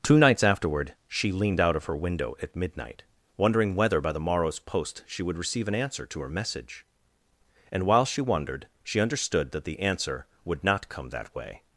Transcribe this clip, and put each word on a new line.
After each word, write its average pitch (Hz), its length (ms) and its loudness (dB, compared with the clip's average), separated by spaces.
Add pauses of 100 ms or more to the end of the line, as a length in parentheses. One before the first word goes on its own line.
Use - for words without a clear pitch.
Two 151 140 6
nights 139 260 6
afterward 78 520 0 (120)
she - 240 -2
leaned 95 280 0
out 85 160 4
of 78 100 -4
her 82 100 -2
window 76 460 -4
at - 140 -10
midnight, - 480 -6 (340)
wondering 107 380 2
whether 98 260 4
by 78 100 -2
the 76 80 -4
morrow's 82 400 0
post - 460 -6
she - 160 -10
would 87 160 -2
receive 101 300 -4
an 104 80 -2
answer 131 320 -6
to - 140 -8
her 67 80 -8
message. 82 560 -8 (840)
And 95 140 0
while 113 200 6
she - 160 -4
wondered 73 460 -2 (160)
she - 160 -2
understood 104 520 0
that 78 140 -6
the 80 140 -6
answer 90 460 -2 (200)
would 85 180 -4
not 98 240 2
come 65 220 -10
that 62 240 -10
way. - 280 -10 (140)